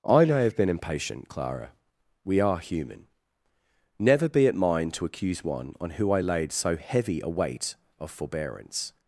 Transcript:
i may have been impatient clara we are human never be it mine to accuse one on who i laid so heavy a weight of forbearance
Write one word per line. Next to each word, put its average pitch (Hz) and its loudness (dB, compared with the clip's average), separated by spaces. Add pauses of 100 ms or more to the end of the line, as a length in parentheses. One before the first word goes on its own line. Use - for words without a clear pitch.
i 147 8
may 143 2
have 113 0
been 98 4
impatient 76 -4
clara 64 -8 (540)
we 95 4
are 98 2
human 73 -8 (920)
never 143 4
be 139 4
it - 2
mine 82 2
to 87 -6
accuse 90 -4
one 67 -6
on 85 -6
who 101 0
i 98 4
laid 85 -2
so 85 -2
heavy 98 -2
a - -6
weight 82 -4 (240)
of 80 -12
forbearance 69 -8 (160)